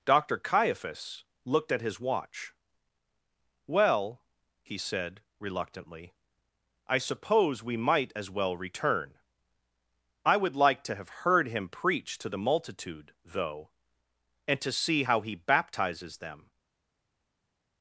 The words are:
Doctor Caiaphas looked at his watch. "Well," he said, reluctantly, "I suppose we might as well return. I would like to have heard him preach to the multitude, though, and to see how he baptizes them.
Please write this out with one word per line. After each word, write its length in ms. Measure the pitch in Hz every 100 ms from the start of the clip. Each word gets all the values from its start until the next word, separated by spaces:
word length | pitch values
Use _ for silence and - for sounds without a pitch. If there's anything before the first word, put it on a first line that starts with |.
Doctor 360 | - 143 151 107
Caiaphas 840 | - 190 220 117 85 76 - - - _
looked 260 | 120 151 156
at 100 | 127
his 180 | 113 90
watch. 560 | 123 113 - - - _ _ _ _ _ _ _ _ _ _ _ -
"Well," 580 | 175 208 113 101 123 _ _ _ _
he 160 | - 101
said, 420 | - 98 87 92 _ _
reluctantly, 760 | 104 90 85 90 78 82 87 _ _ _ _ _ _ _ -
"I 100 | 131
suppose 640 | - 131 - 220 175 113
we 160 | 113 117
might 340 | 123 160 127
as 120 | 107 95
well 300 | 98 95 87
return. 600 | 92 - 151 101 69 _ _ _ _ _ _ _ _ _ _ _
I 120 | 151 202
would 180 | 185
like 280 | 135 139 131
to 100 | -
have 260 | 101 90 -
heard 280 | 175 180 135
him 200 | 113 92
preach 480 | - 180 160 - -
to 120 | 110
the 80 | 95
multitude, 760 | 110 160 - 95 92 78 76 _
though, 460 | 85 95 80 76 78 _ _ _ _ _ _ _ -
and 120 | 139
to 100 | 135
see 320 | - - 151
how 200 | 123 117
he 140 | 110
baptizes 840 | 95 - 147 - - 95 85 82 -
them. 340 | 82 73 76 _ _ _ _ _ _ _ _ _ _ _ _ _